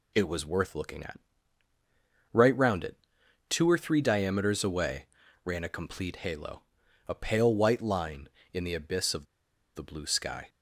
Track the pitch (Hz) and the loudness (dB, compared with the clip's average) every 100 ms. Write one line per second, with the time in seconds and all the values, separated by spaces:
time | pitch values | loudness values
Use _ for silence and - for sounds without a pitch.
0 | _ 107 90 82 76 90 92 76 71 71 | _ 0 0 -2 -2 -2 -2 -4 -8 -10
1 | - - _ _ _ _ _ _ _ _ | -12 -16 _ _ _ _ _ _ _ _
2 | _ _ _ 110 123 127 131 95 - - | _ _ _ 6 6 6 2 2 -4 -12
3 | _ _ _ _ _ - 170 170 - 151 | _ _ _ _ _ 2 4 4 2 2
4 | 131 104 95 98 101 104 101 90 78 67 | 4 2 2 2 0 0 -2 0 -2 -4
5 | - _ - _ 90 87 82 - 82 - | -12 _ -20 _ -6 -4 -6 -8 -10 -6
6 | 92 - 92 78 78 - _ _ _ _ | -8 -6 -8 -6 -10 -12 _ _ _ _
7 | - - - 110 117 107 107 120 110 95 | -10 -8 -2 2 4 4 2 2 0 -2
8 | 80 71 71 _ _ 92 90 85 76 90 | -4 -10 -16 _ _ -6 -4 -6 -4 -2
9 | - 78 71 _ _ _ _ - 73 76 | -2 -4 -10 _ _ _ _ -16 -12 -12
10 | 73 - 69 64 - _ | -4 -4 -4 -10 -16 _